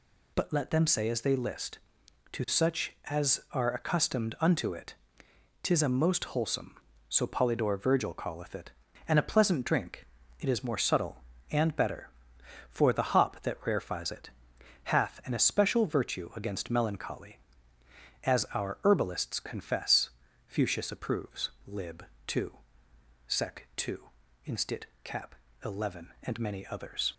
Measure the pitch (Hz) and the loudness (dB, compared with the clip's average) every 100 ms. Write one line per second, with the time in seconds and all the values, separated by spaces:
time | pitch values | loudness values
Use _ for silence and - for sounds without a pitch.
0 | _ _ _ - - 147 135 160 160 - | _ _ _ -2 0 -2 2 2 4 2
1 | 110 120 139 131 117 - - - _ _ | 0 0 2 2 0 -4 -10 -12 _ _
2 | - _ _ - 123 - 165 - - - | -20 _ _ -8 -2 2 2 0 -8 -10
3 | - 147 143 - - 139 120 123 - 170 | -4 0 0 -2 -2 0 0 -2 -2 0
4 | - 127 113 - 165 175 104 87 - - | 0 0 -2 2 2 4 0 -4 -12 -20
5 | _ _ - - _ _ - 170 143 127 | _ _ -20 -20 _ _ 0 2 4 4
6 | 170 180 - 127 113 - 92 - _ - | 2 0 -2 -4 -2 -4 -8 -18 _ -20
7 | _ - 123 - 127 113 107 98 127 131 | _ -2 0 2 2 2 0 2 4 4
8 | 95 - 90 82 87 92 - - _ - | 2 -4 -8 -8 -10 -10 -12 -20 _ -16
9 | - 151 - 220 202 156 123 147 87 - | 2 2 4 4 4 2 2 -2 -2 -16
10 | - - - - 139 120 123 113 - 143 | -20 -20 -20 -6 -2 -2 -2 -2 0 0
11 | 90 - - - - 147 160 151 113 80 | 0 -8 -20 -20 -4 0 0 2 0 0
12 | - - - - - - - - 143 117 | -12 -20 -20 -20 -20 -20 -20 4 4 4
13 | - 190 - - - - - 104 - 87 | 4 4 4 0 -6 -4 -2 -2 -2 -6
14 | 85 - - - - - - - - 147 | -6 -10 -16 -20 -20 -20 -20 -14 0 2
15 | 110 - - 120 - - 196 233 196 147 | 2 -6 -6 0 2 4 4 4 2 2
16 | 113 - 85 - 101 98 - 120 113 101 | 0 -4 -8 -6 -4 -6 0 0 0 -2
17 | - - 101 - _ - _ _ _ - | -8 -10 -12 -20 _ -20 _ _ _ -20
18 | - _ - 127 - 113 98 - 196 180 | -20 _ 0 0 0 -4 -4 2 4 4
19 | 95 90 - - - 104 - 107 - - | 2 -2 -6 -8 -8 -10 -4 -4 2 2
20 | - - _ _ _ - 127 - - - | 2 -12 _ _ _ 0 2 0 -6 -8
21 | - 104 - - - - - 101 85 82 | -4 -4 -4 -8 -10 -10 -10 -8 -6 -10
22 | - - - 131 95 - _ _ _ - | -18 -16 -4 -4 -4 -10 _ _ _ -20
23 | _ _ - - 95 - - - - 98 | _ _ -8 -4 -4 -8 -12 -8 -6 -6
24 | - _ _ _ - 120 - 117 - _ | -10 _ _ _ -8 -6 -4 -6 -8 _
25 | - 113 - - _ _ - 98 104 90 | -10 -10 -10 -20 _ _ -8 -2 -4 -4
26 | 82 - - 113 110 98 - 104 - - | -16 -10 -8 -4 -4 -4 -8 -10 -8 -4
27 | - | -4